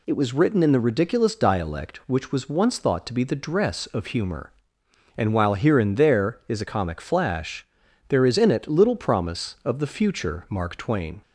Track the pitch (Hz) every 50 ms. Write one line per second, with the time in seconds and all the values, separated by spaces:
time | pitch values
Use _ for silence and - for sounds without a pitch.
0 | _ - 151 - 143 117 123 139 180 202 220 190 165 151 139 127 113 120 113 127
1 | 170 175 - 240 226 220 - - 123 101 95 90 82 78 76 71 71 - - -
2 | _ - 127 135 - - - 135 - - 147 165 208 247 - - - - 90 87
3 | - - 117 123 123 135 156 139 - - 160 196 208 117 85 - - - - 110
4 | - - - 123 101 92 82 69 - - _ _ _ _ _ _ _ _ _ _
5 | _ _ _ - 113 107 110 110 107 104 101 95 135 156 151 127 107 101 98 110
6 | 151 156 131 104 98 104 - - _ - 117 98 104 - - 107 95 82 82 -
7 | - - 165 180 175 113 85 80 85 - - - - _ _ _ _ _ _ _
8 | _ _ 143 131 127 127 123 190 226 214 123 107 - - 156 160 208 247 247 -
9 | - - 120 95 87 85 85 - - - - _ _ 123 127 139 147 135 - -
10 | 214 208 180 - - 80 78 87 - - 107 95 87 85 - - - - 113 98
11 | 85 78 76 101 _ _